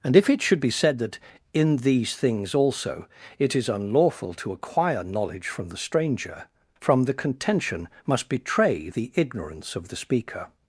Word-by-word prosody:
And 130 - +1
if 195 +7 +9
it 280 - +4
should 195 - +4
be 125 - +1
said 140 +2 +3
that 115 -2 -5 0.3
"in 155 -1 +4
these 130 -3 +2
things 110 -2 -1
also, 140 -2 0 0.3
it 140 -1 +1
is 130 -4 +1
unlawful 105 - +2
to - - -7
acquire 90 - -1
knowledge 95 -1 -5
from 85 - -6
the 90 - -12
stranger"; 155 -3 -2 0.3
from 130 -3 +4
the 140 +2 +1
contention 135 - -2 0.2
must - - 0
betray 75 - +1
the 115 +2 -5
ignorance 110 - -3
of - - -7
the - - -11
speaker? - - -3
130 Hz, 170 wpm, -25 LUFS, 100-145 Hz, 0.3 s, if